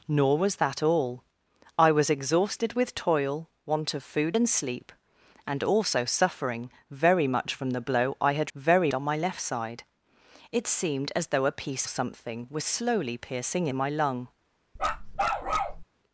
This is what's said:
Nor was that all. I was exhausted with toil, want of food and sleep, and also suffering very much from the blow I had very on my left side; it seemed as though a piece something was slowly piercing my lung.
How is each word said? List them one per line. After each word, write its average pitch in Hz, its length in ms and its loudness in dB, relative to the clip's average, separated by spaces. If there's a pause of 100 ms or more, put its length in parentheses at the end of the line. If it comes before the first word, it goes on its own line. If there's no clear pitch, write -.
Nor 143 300 4
was 196 200 0
that 139 240 0
all. 143 420 0 (540)
I 160 140 8
was 151 180 4
exhausted 160 640 0
with 247 220 0
toil, 151 540 0 (160)
want 156 280 -2
of 143 100 -6
food 160 340 0
and 226 140 4
sleep, - 440 -4 (540)
and 143 160 -2
also 180 420 2
suffering 123 680 -2 (200)
very 156 360 4
much - 280 -2
from 131 160 -4
the 123 100 -2
blow 127 400 2
I 143 120 4
had 151 220 -2
very 160 380 4
on 131 100 -2
my 147 140 -2
left 180 220 -4
side; 117 440 -6 (680)
it 233 160 -2
seemed 143 480 -2
as 175 120 -2
though 135 180 0
a 147 160 -2
piece 135 260 -6
something 120 640 -6
was 147 140 -6
slowly 202 520 -2
piercing 135 560 -4
my 135 160 -2
lung. 139 400 -2 (1800)